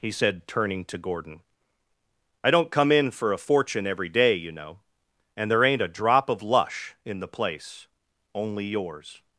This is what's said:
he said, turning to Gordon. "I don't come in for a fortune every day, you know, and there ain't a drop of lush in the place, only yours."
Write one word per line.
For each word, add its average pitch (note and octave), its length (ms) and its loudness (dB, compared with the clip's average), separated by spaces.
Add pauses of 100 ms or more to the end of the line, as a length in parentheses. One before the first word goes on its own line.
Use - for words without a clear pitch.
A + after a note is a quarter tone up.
he A2+ 100 -6
said, G2+ 360 0
turning G2 380 -2
to - 120 -12
Gordon. E2+ 440 -8 (1000)
"I B2 60 6
don't E3 220 4
come C#3+ 200 4
in C#3+ 200 4
for A2 200 -2
a F#2+ 60 0
fortune C3+ 480 0
every F#2+ 240 -4
day, A#2 240 4
you E2 180 -6
know, D#2+ 280 -14 (560)
and A2 160 -2
there A2+ 120 6
ain't C3+ 180 2
a F#2 60 0
drop A2+ 420 2
of G#2+ 120 -2
lush G#2+ 640 0
in G2 160 -8
the F#2 80 -8
place, - 580 -6 (480)
only G#2 320 -6
yours." F2+ 560 -8 (160)